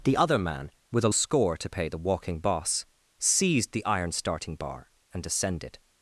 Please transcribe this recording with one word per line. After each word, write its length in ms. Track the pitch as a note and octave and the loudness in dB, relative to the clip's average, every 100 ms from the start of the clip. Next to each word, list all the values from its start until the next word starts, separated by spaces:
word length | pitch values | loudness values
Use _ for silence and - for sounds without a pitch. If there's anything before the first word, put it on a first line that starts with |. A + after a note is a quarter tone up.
The 140 | - C3 | 2 2
other 220 | D#3+ C3 | 4 4
man, 320 | F2+ C#2 C#2+ _ _ | 2 -4 -8 _ _
with 120 | A#2+ | 2
a 60 | A2 | 4
score 460 | - - D3 G2 E2 | 2 2 2 2 0
to 100 | - | -6
pay 220 | - D#2+ | -4 -4
the 80 | E2 | -2
walking 420 | F2+ F#2 - E2 | -2 -2 -2 -2
boss, 460 | G2 E2+ - - - _ _ _ | 0 0 -2 -6 -8 _ _ _
seized 540 | - - F#3+ C#3+ - | 0 2 4 2 0
the 100 | A2 | -4
iron 280 | G#2 G2 E2+ | -2 0 0
starting 440 | - - D#2+ - D#2 | -2 -4 -4 -6 -8
bar, 340 | C#2 B1+ - _ _ | -8 -10 -16 _ _
and 100 | F#2 | -10
descended. 560 | E2+ - G2 E2+ - - _ _ | -6 -2 -2 -4 -8 -16 _ _